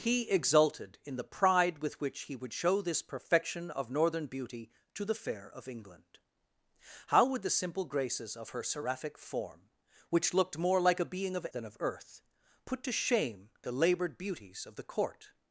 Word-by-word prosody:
He 240 0 +2
exulted 155 -5 +4
in 135 -3 -7
the 125 - -7
pride 180 -5 +4
with 150 - -4
which 140 -2 -3
he 140 - -8
would 125 -2 -9
show 185 +4 +2
this 175 -4 0
perfection 170 +1 0
of 135 -3 -5
northern 160 +2 +2
beauty 125 -4 -8 0.2
to 205 - -4
the 220 - +1
fair 105 - -7
of - - -14
England; 110 -9 -13 0.9
how - - +8
would 260 -1 -2
the - - +2
simple 180 +1 0
graces 125 -7 -2
of 115 -1 -10
her - - -6
seraphic 145 -1 -3
form, - - -7 0.4
which 170 0 +3
looked 185 -3 +2
more 180 +2 +3
like 180 0 +5
a 175 - +2
being 185 +1 -4
of 180 - -4
than 125 -2 -6
of 110 0 -12
earth, - - -5 0.4
put 260 0 -5
to 250 - -3
shame 115 - +1
the - - -5
labored 175 +6 +2
beauties 165 - -7
of - - -16
the - - -9
court? - - -4
165 Hz, 185 wpm, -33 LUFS, 130-185 Hz, 0.9 s, how